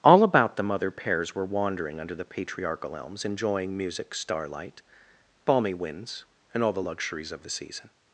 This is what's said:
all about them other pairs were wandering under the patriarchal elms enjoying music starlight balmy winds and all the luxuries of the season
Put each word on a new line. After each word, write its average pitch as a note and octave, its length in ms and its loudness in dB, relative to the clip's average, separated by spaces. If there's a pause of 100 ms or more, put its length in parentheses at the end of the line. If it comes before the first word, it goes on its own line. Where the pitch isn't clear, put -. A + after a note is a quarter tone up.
all F3+ 200 12
about D#3 320 4
them G2+ 160 0
other G2 180 0
pairs E2+ 460 -2
were F#2+ 100 -2
wandering F#2+ 540 -4
under E2+ 160 -8
the E2+ 100 -8
patriarchal E2 720 -6
elms D#2 260 -10
enjoying G2+ 540 -2
music F#2 380 -6
starlight D#2 640 -6 (640)
balmy A2+ 300 4
winds F2 500 -8 (300)
and A#2 80 2
all G#2+ 100 2
the F#2+ 80 -4
luxuries E2 540 -6
of D2 100 -14
the - 60 -14
season - 400 -10 (240)